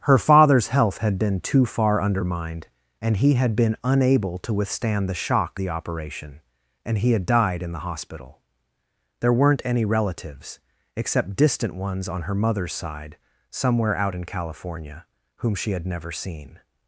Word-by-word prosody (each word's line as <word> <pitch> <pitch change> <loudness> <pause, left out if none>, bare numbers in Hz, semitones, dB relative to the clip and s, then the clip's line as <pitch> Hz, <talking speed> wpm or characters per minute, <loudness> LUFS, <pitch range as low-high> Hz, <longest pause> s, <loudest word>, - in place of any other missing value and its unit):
Her 140 -2 +7
father's 150 -4 +7
health 125 -7 +2
had 105 -3 -1
been 100 -4 0
too 135 -2 +4
far 110 -3 +1
undermined, 90 -5 -3 0.4
and 110 -2 +1
he 140 +6 +4
had 120 -3 +1
been 115 -1 +2
unable 130 -8 +2
to 110 - -5
withstand 105 0 -1
the 95 -2 -4
shock 100 -8 -1
the 95 -1 -3
operation, 80 -2 -8 0.4
and 115 -2 -2
he 120 +4 +2
had 105 -5 +1
died 95 -4 +2
in 85 -1 -6
the 80 - -8
hospital. 65 0 -9 0.8
There 120 0 +3
weren't 140 +3 +4
any 120 -2 +1
relatives, 95 -10 -3 0.4
except 100 +1 -1
distant 120 - +2
ones 95 0 -5
on 90 -1 -5
her 100 +4 -4
mother's 100 -6 -1
side, 75 -2 -8 0.3
somewhere 120 -4 +1
out 100 -2 -2
in 90 - -7
California, 80 -3 -9 0.3
whom 115 -3 -1
she 100 +2 -3
had 90 -2 -4
never 85 -2 -6
seen. 75 -6 -9
100 Hz, 165 wpm, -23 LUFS, 85-115 Hz, 0.8 s, Her